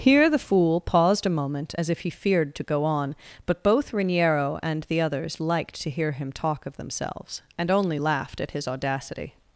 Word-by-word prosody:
Here 290 +4 +8
the 300 - +3
fool 175 -6 +3
paused 185 +4 +4
a - - +2
moment, 145 -2 -3
as 170 0 -2
if 170 - -1
he 175 - -3
feared 165 -6 0
to - - -6
go 150 0 -1
on, 145 -2 -1 0.3
but 175 +1 -2
both 230 +8 +4
Raniero 170 - +2
and 155 -1 -3
the 165 0 0
others 155 0 -2
liked 165 0 -2
to 160 - -4
hear 155 +1 -2
him 140 -1 -7
talk 150 -1 -4
of 135 - -10
themselves, - - -7 0.2
and 170 +1 -1
only 185 -6 +2
laughed 150 -2 -1
at - - -5
his 145 -2 -5
audacity. 135 +1 -5
160 Hz, 200 wpm, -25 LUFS, 145-180 Hz, 0.3 s, Here